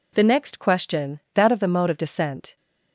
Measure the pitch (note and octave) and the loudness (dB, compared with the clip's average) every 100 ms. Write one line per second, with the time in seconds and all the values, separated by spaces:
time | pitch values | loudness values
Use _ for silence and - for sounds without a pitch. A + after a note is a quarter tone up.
0 | _ - G#3+ C4+ - - - F#3 - D#3 | _ 2 4 2 -2 -4 0 0 -2 -4
1 | C#3 D3 _ - A3 A#3 F#3+ F3+ F3 D#3 | -4 -10 _ 2 2 2 0 0 0 -2
2 | D3+ - D3+ C3+ - _ _ _ _ | -6 -4 -6 -6 -16 _ _ _ _